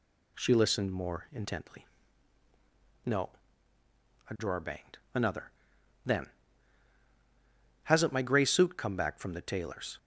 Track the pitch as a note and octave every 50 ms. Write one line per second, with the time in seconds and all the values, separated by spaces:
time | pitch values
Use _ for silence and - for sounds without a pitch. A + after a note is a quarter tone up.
0 | _ _ _ _ _ _ _ - - - B2 A2+ A2 G#2 - - G2+ F#2+ F#2+ F#2
1 | F2+ F2 E2+ E2 - - D3 B2 G2+ - - D#2+ - - - - - _ _ _
2 | _ _ _ _ _ _ _ _ _ _ _ _ _ _ _ _ _ _ _ _
3 | _ B2 A2+ G2 F2 - - _ _ _ _ _ _ _ _ _ _ _ _ _
4 | _ _ _ _ _ - - - A2 G2+ F2+ F2+ E2 - C#2+ - - - - -
5 | _ _ _ B2+ A#2+ G#2 F2 - - - _ _ _ _ _ _ _ _ _ _
6 | _ A#2 A#2 F2 C#2 - _ _ _ _ _ _ _ _ _ _ _ _ _ _
7 | _ _ _ _ _ _ _ _ _ _ _ _ _ _ _ _ _ - D#3 E3
8 | E3 - C3+ C3 B2+ A#2+ C3 C#3+ C#3 - - - F#3 F3 - - - G#2+ G2 F2+
9 | E2 D2+ - - - F#2+ E2+ E2+ - - G2 F#2+ E2+ C#2+ - - - - - -
10 | _